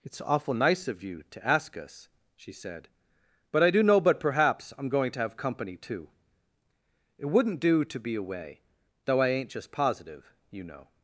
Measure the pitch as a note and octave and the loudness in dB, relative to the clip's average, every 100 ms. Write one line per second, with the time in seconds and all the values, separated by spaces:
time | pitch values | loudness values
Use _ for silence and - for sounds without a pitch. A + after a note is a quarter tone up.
0 | - - - C#3+ - A#2 C#3+ F3+ - F#2+ | -16 -12 -2 -2 0 2 2 2 -4 -8
1 | G2 E2+ - G2+ A2 D3+ - E2+ D2+ - | -10 -12 -14 -8 0 0 0 -14 -14 -18
2 | - _ _ _ - F#2 G2 E2 - _ | -20 _ _ _ -18 -14 -12 -12 -16 _
3 | _ _ _ _ _ D3+ F3 G3 G#3 G3+ | _ _ _ _ _ 2 4 6 6 6
4 | F3 D#3 D3+ C#3 D3+ - - - C#3 C#3 | 6 2 0 2 2 0 -10 -10 -2 0
5 | B2+ B2 A2+ - C3 A#2 G2+ F2+ - G2+ | 0 -2 -6 -4 -6 -4 -8 -10 -10 -10
6 | D#2 _ _ _ _ _ _ _ _ _ | -10 _ _ _ _ _ _ _ _ _
7 | _ _ C#3+ G3 A#3+ D#3+ E3 E3 D3+ B2+ | _ _ 2 4 2 0 2 2 0 -6
8 | A#2 A2 F#2 F#2 D#2 - _ _ _ _ | -4 -6 -4 -8 -10 -16 _ _ _ _
9 | - C3 C3 C3 B2+ A2+ - - C#3 G#2 | 0 2 2 0 -6 -12 -10 -2 0 0
10 | D#2+ D2 - _ _ G2 F2 C#2+ C2+ _ | -10 -18 -20 _ _ -14 -12 -16 -20 _